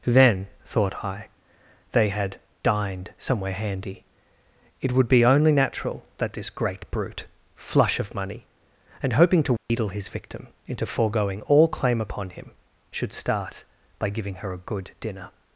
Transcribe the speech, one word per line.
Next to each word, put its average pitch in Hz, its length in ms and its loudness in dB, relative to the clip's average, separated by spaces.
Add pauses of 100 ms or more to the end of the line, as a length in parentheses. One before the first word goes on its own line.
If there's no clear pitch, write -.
Then, 120 440 4 (180)
thought - 380 -2
I, 98 240 -8 (640)
they 110 180 2
had 98 280 -4 (260)
dined 101 540 -2
somewhere 98 340 -2
handy. 98 540 -6 (760)
It 123 120 0
would 123 140 4
be 120 160 6
only 147 280 6
natural - 560 -2 (100)
that 110 160 -4
this 101 160 -8
great 95 400 -6
brute, - 380 -6 (280)
flush - 440 2
of 104 160 -6
money, 98 320 -8 (560)
and 123 100 -2
hoping 165 300 4
to 127 100 0
wheedle 117 360 -2
his 98 180 -8
victim - 400 -12 (180)
into 123 200 -4
foregoing 104 580 0
all 151 240 6
claim 123 340 0
upon 101 300 -6
him, - 200 -16 (380)
should - 240 -6
start - 500 -4 (360)
by 104 100 -2
giving 101 260 -6
her 95 160 -8
a 92 60 -8
good 92 420 -8
dinner. 95 300 -8 (260)